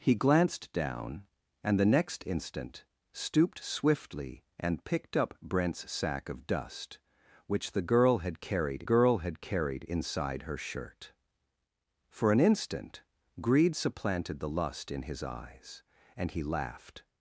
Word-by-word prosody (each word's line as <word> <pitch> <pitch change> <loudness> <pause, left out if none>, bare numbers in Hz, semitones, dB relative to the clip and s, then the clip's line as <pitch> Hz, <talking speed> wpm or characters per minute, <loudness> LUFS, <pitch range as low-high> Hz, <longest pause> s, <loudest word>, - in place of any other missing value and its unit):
He 125 - +6
glanced 150 +10 +4
down, 75 +5 -4 0.4
and 105 -1 +3
the 100 - +5
next 105 - +3
instant - - -6 0.3
stooped 160 +3 +2
swiftly 75 - -1 0.2
and 85 -4 -2
picked - - -4
up - - +1
Brent's 90 -2 -2
sack 70 -1 -3
of - - -10
dust, - - -5 0.5
which 100 0 -2
the 100 - 0
girl 120 +5 +6
had 85 -4 -6
carried 75 -9 -2
girl 120 +1 +6
had 85 -3 -7
carried 75 -8 -2
inside 85 -1 -3
her - - -6
shirt. - - -9 1.0
For 110 - +1
an 110 +4 +6
instant, 210 +6 +2 0.4
greed 150 +8 +5
supplanted 90 - -2
the 75 - -5
lust 75 -2 -4
in 70 -1 -5
his - - -8
eyes, - - -11 0.3
and - - -3
he 80 - -5
laughed. 75 -4 -6
90 Hz, 140 wpm, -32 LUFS, 75-120 Hz, 1.0 s, He